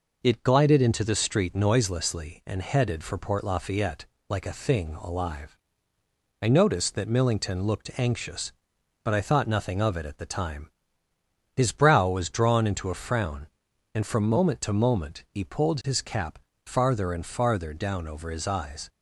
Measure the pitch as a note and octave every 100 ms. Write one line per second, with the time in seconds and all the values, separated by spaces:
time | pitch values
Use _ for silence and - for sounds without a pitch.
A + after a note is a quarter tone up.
0 | _ _ B2+ A#2 - C3 D3 D3 B2 -
1 | G#2+ G#2 - A2+ F2+ F#2+ G#2 B2 G2 E2+
2 | - E2+ D#2+ - - G2 - C#3 A#2+ D#2+
3 | - G2 - G2+ G#2 F2+ - G2 G2 D2+
4 | - _ _ G2 F2+ - - B2 E2 D#2
5 | F2 F2 F2+ D2+ D2+ _ _ _ _ _
6 | _ _ _ _ G#2+ C#3+ G#3 F2+ - -
7 | G#2 B2 C3 G#2+ - F#2 G2+ G#2+ - -
8 | B2 A#2 - F2 - _ _ _ _ _
9 | A#2 G#2 - D3 A2+ G#2+ - F#2+ A2 E2+
10 | D2+ - - - E2+ D2 D2+ _ _ _
11 | _ _ _ _ _ - A#2+ - D3 C#3
12 | F#2 F#2 F2 - A#2 A#2 A2 F#2+ F#2 F2+
13 | - A#2+ F2 D2 D2+ _ _ _ _ A2
14 | - A2+ G#2 A2+ F#3 A#2+ - G2+ B2 A2+
15 | D#2 - _ G2+ F#2+ - D3+ D3+ C3+ B2+
16 | - A2+ D#2 - _ _ - - C3 A2
17 | F2+ F2 - - A#2+ G#2+ D#2+ D#2+ G2+ F#2+
18 | D#2+ D#2 E2 D#2+ F2+ G2 D2 C#2 - _